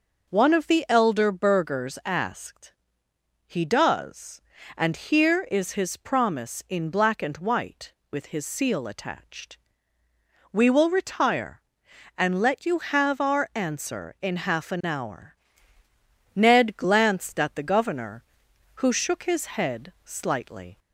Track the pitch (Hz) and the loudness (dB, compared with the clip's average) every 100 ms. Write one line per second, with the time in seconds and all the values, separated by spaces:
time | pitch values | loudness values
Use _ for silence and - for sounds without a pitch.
0 | _ _ _ 190 277 330 - 330 - 233 | _ _ _ 4 6 4 4 0 4 4
1 | 226 208 214 185 202 196 165 135 127 - | 4 4 0 2 2 4 2 -4 -6 -8
2 | - 175 98 - - _ - _ _ _ | -4 -2 -4 -8 -20 _ -20 _ _ _
3 | _ _ _ _ _ 175 156 254 320 107 | _ _ _ _ _ -4 0 4 4 2
4 | 69 - - - _ - - - 165 160 | -6 -16 -20 -20 _ -20 -20 -4 -2 -2
5 | - 302 311 349 - 202 185 - 185 - | 0 2 4 2 -2 -4 -2 -4 -6 -6
6 | - 269 233 143 117 - - 180 160 190 | -2 0 0 -2 -8 -14 -8 -6 -4 0
7 | 220 214 156 151 190 233 90 _ - _ | 0 0 -6 -6 -2 -2 -4 _ -20 _
8 | _ 143 - 156 - - 269 180 117 98 | _ -10 -6 -8 -8 -4 -2 -2 -6 -10
9 | 123 80 _ - - - _ _ _ _ | -12 -12 _ -20 -18 -20 _ _ _ _
10 | _ _ _ _ _ 196 240 262 330 381 | _ _ _ _ _ 4 6 6 4 2
11 | - - 262 156 85 - _ _ _ - | -4 0 0 0 -4 -14 _ _ _ -20
12 | - - 185 185 240 285 339 339 - 285 | -20 -4 -2 2 0 0 -2 -4 0 0
13 | 285 269 277 285 277 226 175 147 - 107 | 0 0 0 0 -2 -4 -4 -6 -8 -10
14 | 82 - 190 180 185 165 - 180 175 143 | -10 -8 -6 -4 -2 -4 -2 -6 -4 -4
15 | 117 95 - _ _ _ _ _ _ _ | -6 -12 -20 _ _ _ _ _ _ _
16 | _ _ _ 190 220 247 226 - 175 208 | _ _ _ 4 6 8 4 -2 2 4
17 | 220 185 - - 151 - 147 202 233 139 | 4 0 -6 -4 -4 -4 0 0 0 -6
18 | 110 113 _ _ _ _ _ - 262 226 | -8 -12 _ _ _ _ _ -2 0 0
19 | - 359 - 339 - - 156 120 160 _ | -2 -2 -2 -4 -4 -4 -4 -4 -12 _
20 | - - 190 135 - 101 90 98 _ | -16 -8 -2 -4 -4 -16 -16 -20 _